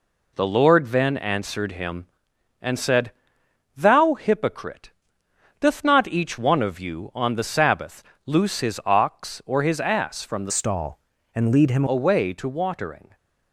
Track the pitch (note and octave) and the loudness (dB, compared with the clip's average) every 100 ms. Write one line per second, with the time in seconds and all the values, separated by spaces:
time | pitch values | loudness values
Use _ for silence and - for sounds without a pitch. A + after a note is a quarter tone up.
0 | _ _ _ - G2 G#2+ D3 E3+ B2+ B2+ | _ _ _ -4 0 4 6 4 4 0
1 | C3+ C#3+ G#2 G2+ G2+ G#2+ G#2 F2+ F2 F2 | 0 -2 -2 -4 -4 -6 -6 -6 -8 -8
2 | F2+ _ _ _ _ _ A#2+ B2+ - B2 | -12 _ _ _ _ _ -6 -4 2 2
3 | A#2+ _ _ _ _ _ _ C3+ F#3+ C4 | 2 _ _ _ _ _ _ 2 4 6
4 | D#4+ C#4 - G#3 C3+ - E2+ - - _ | 4 0 -2 0 -2 -6 -14 -14 -20 _
5 | _ _ _ _ _ _ D4 - D4 C#4+ | _ _ _ _ _ _ 0 0 2 4
6 | - F3 D#3+ - A#2+ D#3+ G#2 F2 F2+ E2 | 2 -4 -4 -2 2 2 0 -4 -8 -8
7 | G2+ B2 A#2+ A2+ A2 - D3 F#2+ D2+ - | -10 -4 -2 -2 -2 2 2 2 -4 -16
8 | _ _ - D#3 G3 - A#2+ G2+ - G2 | _ _ -2 0 0 -2 -4 -4 2 2
9 | C3 _ - - - C3+ D3 D#3 C#3+ G#3 | 2 _ -16 -16 -4 -2 0 -2 -2 -2
10 | F2+ - - G#2 G2 - A2+ F#2 D2 - | -4 -10 -8 -6 -4 -4 -2 -4 -6 -12
11 | _ _ _ A#2 A2+ C3+ D3 B2+ C3+ B2+ | _ _ _ -2 2 4 4 2 0 0
12 | D3 G3 F#2 F#2 C3+ C#3 F#3 F3 F2+ C#2+ | 2 2 0 -4 -8 -4 -6 -6 -10 -12
13 | - _ _ _ _ | -20 _ _ _ _